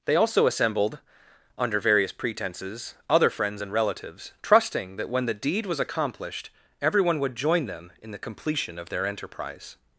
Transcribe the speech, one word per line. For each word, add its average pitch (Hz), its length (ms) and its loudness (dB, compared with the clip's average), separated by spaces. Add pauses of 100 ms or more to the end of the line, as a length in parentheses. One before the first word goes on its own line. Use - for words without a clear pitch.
They 147 100 4
also 185 320 4
assembled, 110 520 2 (580)
under 113 220 0
various 101 320 4
pretenses, 104 840 -6 (140)
other 156 200 6
friends 104 320 -4
and 98 120 -6
relatives, 101 600 -2 (100)
trusting 110 540 4
that 104 140 -4
when 123 160 0
the 113 80 0
deed 165 320 -2
was 180 140 -4
accomplished, - 720 -6 (320)
everyone 170 380 2
would 127 160 -2
join 151 300 2
them 87 260 -10 (100)
in 113 100 -10
the 101 60 -8
completion 110 600 -6
of 85 120 -10
their 95 160 -2
enterprise. 85 680 -8 (220)